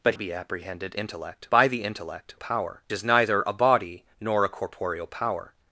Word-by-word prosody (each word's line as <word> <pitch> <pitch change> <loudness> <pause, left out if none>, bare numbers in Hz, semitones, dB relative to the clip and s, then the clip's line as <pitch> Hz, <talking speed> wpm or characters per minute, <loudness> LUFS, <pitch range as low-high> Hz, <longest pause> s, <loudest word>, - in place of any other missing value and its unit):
But - - +4
Be 100 -4 -6
apprehended 90 +1 -8
intellect 105 +1 -8
by 135 - +8
the 120 -4 -4
intellect, 105 +1 -8
power - - -5
is 100 0 -4
neither 115 -3 +5
a 100 - -1
body 120 -7 +3 0.2
nor 105 -2 +2
a 100 - +1
corporeal - - -6
power. - - -5
105 Hz, 170 wpm, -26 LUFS, 95-115 Hz, 0.2 s, by